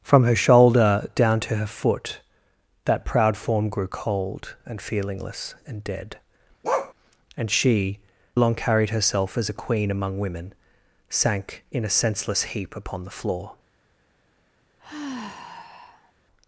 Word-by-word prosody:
From 140 -3 +7
her 120 0 +4
shoulder 120 -4 +7
down 110 -2 +4
to 110 - -2
her 105 0 -2
foot, - - -3 0.6
that - - +1
proud 110 -1 +2
form 110 0 -1
grew 100 -2 -4
cold 95 -1 -5
and - - -10
feelingless 100 -2 -6
and 105 -1 -11
dead, 95 +1 -9 1.2
and 110 -2 -4
she, 105 -6 +2 0.4
long 120 -1 +4
carried 110 -2 +1
herself 100 -3 +1
as 115 -3 -1
a 105 - -8
queen 105 -4 -1
among 95 0 -3
women, 95 -2 -7 0.5
sank 100 -1 -1
in 120 -4 -3
a 105 - -4
senseless 105 +1 +2
heap - - -8
upon 90 - -9
the 95 - -12
floor. 90 +1 -6
105 Hz, 125 wpm, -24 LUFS, 95-115 Hz, 1.2 s, From